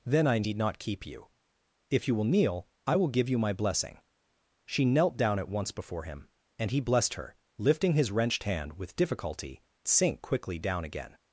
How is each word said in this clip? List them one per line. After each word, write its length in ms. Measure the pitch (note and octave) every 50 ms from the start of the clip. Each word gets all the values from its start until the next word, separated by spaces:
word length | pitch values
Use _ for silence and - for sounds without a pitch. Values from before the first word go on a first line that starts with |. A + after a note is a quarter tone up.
| _
"Then 220 | B2 C3 D#3 D#3+
I 120 | C#3 A#2 A2
need 180 | G#2 G#2+ G#2
not 220 | G#2 A2 G#2+ G2+ -
keep 260 | - A#2 G2+ - -
you. 220 | - C2+ - - _ _ _ _ _ _ _ _ _ _ _ _ _
If 180 | C#3 B2 -
you 80 | - A#2+
will 80 | G#2+ G#2+
kneel, 440 | A2+ E3 G#3 F3 G#2+ F2+ F2+ - _ _ _ _
I 80 | - D3
will 120 | F#3+ F#3+
give 220 | D3 A#2 B2+ B2 B2+
you 80 | C3
my 160 | A#2 A2 G#2 G2+
blessing." 460 | F#2+ G#2 G2+ F2 - - - - - _ _ _ _ _ _ _ _ _ _ _ _ _
She 200 | - - - C3+
knelt 320 | B2 B2+ D3 E3+ F3+ B2
down 220 | A#2+ B2 G#2+ G#2 G2
at 100 | F2+ -
once 220 | G2 G#2 G2 -
before 320 | - - - - F2+ E2 D#2
him, 260 | E2+ D2 C#2+ - _ _ _ _ _ _
and 140 | - A2+ G2+
he 80 | B2 C#3+
blessed 360 | A#2+ A#2+ B2 A#2+ A2+ - -
her, 200 | - - - - _ _ _ _
lifting 360 | - G#2 C3 D#3 - - F#3 D#3
his 180 | D3+ C#3 G2+
wrenched 320 | G2+ A2 A2+ A#2+ - - -
hand 300 | G#2 F#2+ D#2+ D2 D2 D2+
with 220 | F2+ F#2+ - -
difficulty 680 | - F3 E3 A#2 - - D#2+ D2 - - C2+ C2 - _ _ _ _ _
sink 340 | - - - F#3 D#3+ - -
quickly 380 | - - C3+ B2 - - F2+ E2
down 240 | F2 G2 F#2 F2 D#2+
again. 320 | D2+ - D#2 C2 - - _ _ _